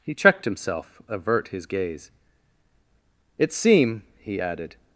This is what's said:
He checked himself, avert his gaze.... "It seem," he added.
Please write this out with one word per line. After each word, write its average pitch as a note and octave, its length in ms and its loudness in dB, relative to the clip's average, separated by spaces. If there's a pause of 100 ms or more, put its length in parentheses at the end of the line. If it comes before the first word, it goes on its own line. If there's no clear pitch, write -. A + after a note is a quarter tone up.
He D3+ 100 -8
checked - 340 2
himself, F#2 640 -6
avert G#2+ 400 -2
his F2+ 180 -10
gaze.... F2 440 -6 (1300)
"It D#3 160 0
seem," B2+ 500 4 (160)
he G2 220 -6
added. E2+ 380 -6 (200)